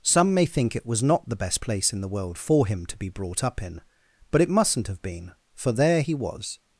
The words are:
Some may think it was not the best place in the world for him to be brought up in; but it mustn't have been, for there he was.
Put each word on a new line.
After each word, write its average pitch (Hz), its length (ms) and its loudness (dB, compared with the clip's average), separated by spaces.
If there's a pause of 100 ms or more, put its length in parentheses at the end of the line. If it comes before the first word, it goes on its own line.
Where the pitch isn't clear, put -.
Some 190 320 4
may 180 120 4
think 120 300 0
it - 100 -6
was 117 180 -2
not 147 260 2
the 113 60 -2
best 98 280 -4
place 101 320 -2
in 101 80 -6
the 95 80 -6
world 95 300 -6
for 151 280 2
him 92 200 -4
to - 100 -12
be 98 120 -8
brought 90 340 -6
up 127 200 -4
in; 85 200 -12 (480)
but 147 100 4
it 170 80 4
mustn't 185 380 2
have 95 160 -8
been, 90 300 -10 (220)
for - 180 -2
there 156 300 4
he 156 140 -2
was. 113 460 -8 (200)